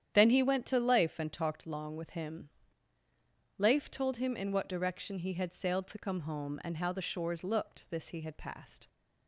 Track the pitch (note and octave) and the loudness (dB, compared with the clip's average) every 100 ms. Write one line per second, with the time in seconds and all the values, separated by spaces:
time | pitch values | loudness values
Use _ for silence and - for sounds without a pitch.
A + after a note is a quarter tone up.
0 | _ G#3 A3+ C4 B3+ C4+ - B3+ A#3+ B3 | _ 6 8 8 6 2 2 0 6 6
1 | D#3+ - D#3 - D#3 - E3 D3+ D3+ D#3 | 4 0 -6 0 -2 -2 -6 -6 -4 -6
2 | D#3+ E3+ D#3 D#3+ C#3+ _ _ _ _ _ | -6 -6 -6 -8 -14 _ _ _ _ _
3 | _ _ _ _ _ - G#3 C#4+ - - | _ _ _ _ _ 2 4 4 0 -2
4 | C4 B3 B3+ B3 G3 G3 - F3+ F3+ - | -2 0 -2 -2 0 0 0 -2 -2 -4
5 | - G3 F3+ F3 F3+ - F3+ F#3 F#3 - | -8 -4 -4 -2 -4 -2 0 0 -2 -8
6 | - F#3 D3+ D3+ C#3+ D3 - D#3+ F3 F#3 | -4 -2 -2 -4 -4 -4 -4 -2 -2 -2
7 | - F#3 E3+ E3+ F#3 A3 - - - E3 | -4 -2 -2 -2 -2 -2 -2 -12 -8 -8
8 | - E3 D#3+ - C#3 - - - - _ | -6 -8 -8 -8 -10 -10 -14 -14 -16 _
9 | _ _ | _ _